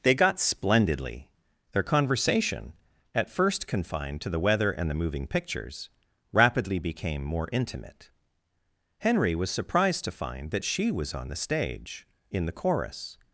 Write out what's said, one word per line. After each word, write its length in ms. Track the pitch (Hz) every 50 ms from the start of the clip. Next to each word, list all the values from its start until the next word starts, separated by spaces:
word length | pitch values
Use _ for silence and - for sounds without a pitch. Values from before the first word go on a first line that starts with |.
| -
They 120 | 131 131
got 240 | - 180 190 190 -
splendidly. 880 | - - - - - 98 107 113 107 85 76 65 65 62 58 62 - _ _ _ _ _ _ _ _ _ -
Their 100 | 98 92
conversation, 880 | - 156 147 143 127 131 120 - - - 220 220 - - 58 55 62 - _ _ _ _ _ _ _ _
at 160 | 117 - -
first 380 | - - 185 196 190 - -
confined 520 | - - 98 85 - - 76 71 69 71 76
to 80 | - 101
the 100 | 82 82
weather 320 | 82 104 107 104 107 101
and 180 | - - 87 78
the 60 | 73
moving 320 | 78 82 80 71 69 69
pictures, 640 | - - - - - - 64 53 64 - - - - _ _ _ _ _ _ _ _ -
rapidly 460 | 104 117 120 - 135 95 95 95 90
became 440 | 80 85 80 - - 82 76 71 69
more 260 | 71 80 82 82 -
intimate. 580 | - 127 123 - - 64 53 - - _ - _ _ _ _ _ _ _ _ _ _ _ _ _ _ _ _ _ _ _
Henry 360 | - 220 240 208 127 87 82
was 140 | 82 92 95
surprised 540 | - - - - - 175 196 190 170 - -
to 60 | -
find 400 | - - - 64 62 65 71 80
that 120 | 95 98 -
she 280 | - - - 208 233
was 220 | 185 90 73 71 -
on 160 | 67 64
the 80 | 65 76
stage, 720 | - - - 151 156 117 69 58 53 - - - - - _ _ _ _ _
in 140 | - 95 85
the 60 | 82
chorus. 680 | - - - 185 175 107 64 53 - - - - - _ - _